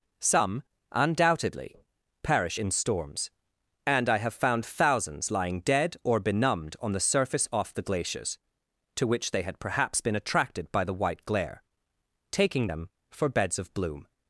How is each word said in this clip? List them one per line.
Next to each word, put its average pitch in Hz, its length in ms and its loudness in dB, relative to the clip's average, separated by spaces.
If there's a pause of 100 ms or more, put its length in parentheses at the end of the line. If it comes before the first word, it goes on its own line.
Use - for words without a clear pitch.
(180)
Some, 113 440 2 (280)
undoubtedly, 151 840 2 (480)
perish 113 360 2
in 101 140 -2
storms, 82 600 -2 (560)
and 131 220 2
I 110 100 4
have 113 160 -2
found 120 320 0
thousands 117 640 0
lying 92 300 0
dead 143 420 0
or 117 180 2
benumbed 101 600 0
on 107 120 -2
the 95 80 -2
surface 139 520 0
off 104 200 -2
the 98 100 -4
glaciers, - 560 -4 (580)
to 127 100 0
which 117 240 -2
they 95 120 0
had 90 160 -6
perhaps - 420 -2
been 107 160 0
attracted 117 560 -2
by 98 120 2
the 95 80 -4
white 92 320 -2
glare, 98 380 -2 (680)
taking 147 380 0
them 82 220 -6 (220)
for - 180 0
beds 107 300 0
of 92 160 -8
bloom. 80 320 -4 (240)